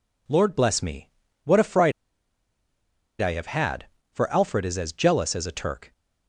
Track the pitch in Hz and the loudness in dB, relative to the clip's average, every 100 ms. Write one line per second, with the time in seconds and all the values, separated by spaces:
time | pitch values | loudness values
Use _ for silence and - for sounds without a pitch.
0 | _ _ - 151 208 151 120 - 87 71 | _ _ 0 2 2 2 0 0 -4 -8
1 | _ _ _ _ 139 196 208 - 165 - | _ _ _ _ 2 2 4 2 2 0
2 | _ _ _ _ _ _ _ _ _ _ | _ _ _ _ _ _ _ _ _ _
3 | _ - 92 82 - 156 123 62 - _ | _ -4 -2 -2 -4 -2 -2 -4 -12 _
4 | _ - 127 160 196 107 92 90 80 - | _ -4 0 2 0 0 -2 -4 -6 0
5 | 170 151 82 90 82 - 80 69 - _ | 2 2 -2 -4 -6 -6 -6 -8 -14 _
6 | _ _ | _ _